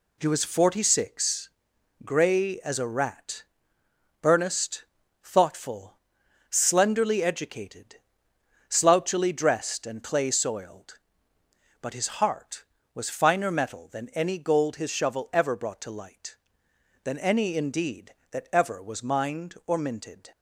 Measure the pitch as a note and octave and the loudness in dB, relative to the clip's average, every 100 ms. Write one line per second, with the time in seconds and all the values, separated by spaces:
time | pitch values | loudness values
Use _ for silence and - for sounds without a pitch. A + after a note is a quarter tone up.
0 | _ _ D3+ D3+ - - F3+ F#3+ G#3 - | _ _ 0 0 0 4 4 4 2 2
1 | - - - - - _ _ _ _ _ | 0 -4 -4 -4 -10 _ _ _ _ _
2 | - C#3 F3 F#3 F#3+ F#3 D3+ C3 A#2+ A#2 | -2 2 4 4 0 -4 -6 -4 -2 -2
3 | C3+ - - - - _ _ _ _ _ | -2 -4 -14 -14 -14 _ _ _ _ _
4 | _ _ D3+ E3+ F3+ - - - - _ | _ _ 4 4 2 -4 -4 -8 -16 _
5 | _ _ - F#3+ E3 - - G#2+ G2 _ | _ _ 2 4 4 0 -12 -12 -14 _
6 | _ _ _ _ _ - - F3 G#3 A3 | _ _ _ _ _ 0 4 6 4 4
7 | A3 G#3+ E3+ E3+ D3+ B2 G2 F2+ - - | 0 2 0 -2 -10 -10 -14 -16 -20 -20
8 | _ _ _ _ _ _ _ - E3 F3+ | _ _ _ _ _ _ _ 4 6 6
9 | F3+ F#3 F3+ D3 D3+ A#2+ - - A2+ A2 | 4 0 0 2 2 2 -4 -8 -8 -12
10 | - D3 C3+ - C3+ G#2+ F2+ E2 - - | -2 -2 0 0 -2 -4 -10 -20 -20 -20
11 | _ _ _ _ _ _ _ _ A#2 B2 | _ _ _ _ _ _ _ _ -10 -6
12 | - - G#3 - - - _ _ _ - | -8 0 0 0 -10 -16 _ _ _ -10
13 | A2+ - D#3 F#3 G3 D#3+ B2+ F2+ E2 A2 | -10 2 4 4 -2 -2 -2 -6 -12 -12
14 | A#2+ D#3+ E3 F#3+ D3 D3+ D3+ C#3+ D#3 - | -8 -2 -2 -2 2 4 4 -2 -6 -2
15 | C#3 C3 - E3+ D3 A#2 A2+ G2 - G#2 | -2 -2 -2 0 0 -2 -6 -10 -12 -12
16 | F#2+ _ - - _ _ _ _ _ _ | -14 _ -18 -18 _ _ _ _ _ _
17 | C3 C3 F#3 A3 G3+ E3 D3 D3+ E3+ F#2 | -8 -4 0 0 0 -2 -2 -2 -4 -6
18 | - _ _ C3+ - F3 E3+ G2 F#2+ G#2+ | -16 _ _ -10 0 0 0 -6 -10 -10
19 | A#2+ C#3 C#3+ D3+ F3 - - E3+ D3 A2+ | -2 -2 -2 -6 -12 -14 -4 -2 -2 -6
20 | - F#2 - _ | -12 -18 -20 _